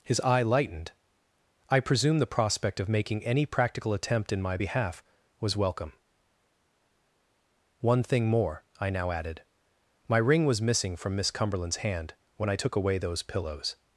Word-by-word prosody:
His 125 Hz, -, +1 dB
eye 125 Hz, -1 st, +4 dB
lightened. 110 Hz, -, 0 dB, 0.8 s
I 135 Hz, -, +6 dB
presume 145 Hz, +4 st, +3 dB
the 130 Hz, -, +2 dB
prospect 105 Hz, -2 st, 0 dB
of 100 Hz, -, -3 dB
making 110 Hz, 0 st, -1 dB
any 135 Hz, +6 st, +2 dB
practical 120 Hz, -5 st, 0 dB
attempt 105 Hz, +1 st, -1 dB
in 100 Hz, -, -2 dB
my 95 Hz, -1 st, -2 dB
behalf -, -, -3 dB, 0.4 s
was 105 Hz, -2 st, 0 dB
welcome. 95 Hz, -3 st, -2 dB, 1.9 s
"One 120 Hz, +2 st, +3 dB
thing 120 Hz, -3 st, +1 dB
more," 110 Hz, -9 st, +1 dB
I 100 Hz, -, -1 dB
now 90 Hz, -2 st, -2 dB
added. 80 Hz, -1 st, -7 dB, 0.6 s
"My 115 Hz, -, +4 dB
ring 150 Hz, +8 st, +5 dB
was 125 Hz, -6 st, +2 dB
missing 105 Hz, -6 st, +1 dB
from 95 Hz, +3 st, -5 dB
Miss 100 Hz, -2 st, +1 dB
Cumberland's 100 Hz, -7 st, -2 dB
hand 85 Hz, -7 st, -5 dB, 0.2 s
when 105 Hz, -1 st, -2 dB
I 100 Hz, -, +1 dB
took 100 Hz, -, -2 dB
away 95 Hz, -2 st, +1 dB
those 85 Hz, -1 st, -3 dB
pillows. 80 Hz, -6 st, -5 dB
105 Hz, 160 wpm, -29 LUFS, 95-120 Hz, 1.9 s, I